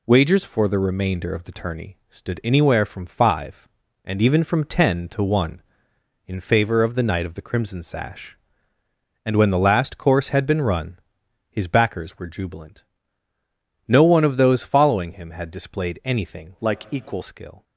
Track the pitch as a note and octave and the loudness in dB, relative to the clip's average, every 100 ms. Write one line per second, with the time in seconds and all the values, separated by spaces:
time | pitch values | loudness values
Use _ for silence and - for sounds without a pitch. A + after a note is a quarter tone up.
0 | - B2 C#3 F#3+ - - G#2 G2 F#2+ F#2+ | 4 4 6 0 0 -2 0 0 0 -2
1 | F#2+ F2+ F2 E2+ - - F2 D#2+ F2 - | -2 -2 -4 -8 -10 -12 -10 -10 -14 -18
2 | _ - - F2+ A#2 C#3 D3 A#2 G#2 G2 | _ -14 -10 -6 0 2 4 2 0 -6
3 | F2 - A#2 D#2 D2 - _ _ _ _ | -12 2 2 2 -8 -16 _ _ _ _
4 | - G2 A#2 D#3 D#3+ E3 D3 - D3 F2 | -8 0 2 2 0 -2 -2 0 0 0
5 | E2+ - G2+ G2+ E2 E2 _ _ _ _ | -6 -4 0 0 -2 -8 _ _ _ _
6 | _ _ - F#2 - A2 G#2+ A2+ A2+ A#2+ | _ _ -12 -12 0 0 2 2 2 0
7 | A#2+ F2 E2+ E2+ - A#2+ A2 F#2 E2+ E2 | 0 0 -4 -8 -6 -4 -4 -8 -10 -10
8 | D#2+ - - _ _ _ _ _ _ _ | -10 -12 -20 _ _ _ _ _ _ _
9 | _ _ A2 G#2 G#2 F#2 G2 A2 C#3+ - | _ _ -2 2 4 4 4 2 0 -2
10 | - C3+ - C#3 C3+ D#3 C3 F2 D#2+ F2 | 2 2 2 -2 0 -2 0 -2 -4 -16
11 | _ _ _ _ _ - F#2 A2+ A2+ F2+ | _ _ _ _ _ -6 0 2 2 -2
12 | E2 - E2+ F2+ F#2+ E2+ D#2 _ _ _ | -12 -12 -12 -8 -10 -10 -18 _ _ _
13 | _ _ _ _ _ _ _ _ - B2 | _ _ _ _ _ _ _ _ 2 4
14 | E3 E3+ D3+ B2+ C3 B2+ - C#3 D3 G#2+ | 6 4 2 2 2 2 0 2 4 2
15 | F2 F2 E2 E2 E2 F#2 - G2+ F2+ E2+ | -4 -10 -14 -10 -10 -10 -10 -6 -6 -6
16 | C3 B2 F#2 F2+ D#2+ F#2+ A2 G#2 - C#3 | -4 -4 -4 -12 -18 -4 -4 -4 -6 -10
17 | - F#2+ - - E2+ F2+ _ | -8 -10 -10 -16 -20 -20 _